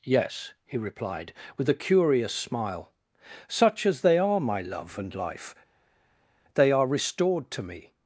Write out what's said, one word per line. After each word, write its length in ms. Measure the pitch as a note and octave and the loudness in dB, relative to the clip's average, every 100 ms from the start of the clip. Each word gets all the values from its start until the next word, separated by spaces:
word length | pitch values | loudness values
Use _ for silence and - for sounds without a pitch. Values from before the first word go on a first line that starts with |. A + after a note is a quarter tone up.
Yes,' 500 | - B2+ - - - - | 2 2 2 -8 -14 -18
he 140 | _ B2+ | _ -6
replied, 520 | G#2+ - G#2 E2+ E2+ - - - | -6 -6 -8 -6 -10 -16 -14 -4
with 120 | C3+ | 0
a 80 | C#3+ | 0
curious 560 | - F#3+ D#3+ C3 A2 | 2 4 4 2 0
smile. 580 | - - A#2 G#2+ F2 - _ _ _ - - - | -6 -6 -4 -4 -6 -14 _ _ _ -20 -20 -10
Such 380 | - A3+ - | 2 2 4
as 160 | G#3 D#3 | -2 4
they 160 | F3+ E3+ | 4 4
are, 240 | G3 G3+ | 4 0
my 220 | B2+ G2+ | 0 -4
love 360 | F2+ F2+ F2 - | -6 -8 -8 -10
and 160 | G2 | -8
life, 400 | F#2+ F2 D#2+ - - _ _ _ _ _ _ _ _ _ - | -6 -6 -8 -16 -20 _ _ _ _ _ _ _ _ _ 2
they 160 | C#3 | 4
are 160 | C3+ C3 | 4 2
restored 640 | C#3 - - F3+ F3 B2+ | 0 -4 0 0 0 -6
to 100 | - | -10
me. 300 | G2 E2+ - _ | -10 -12 -18 _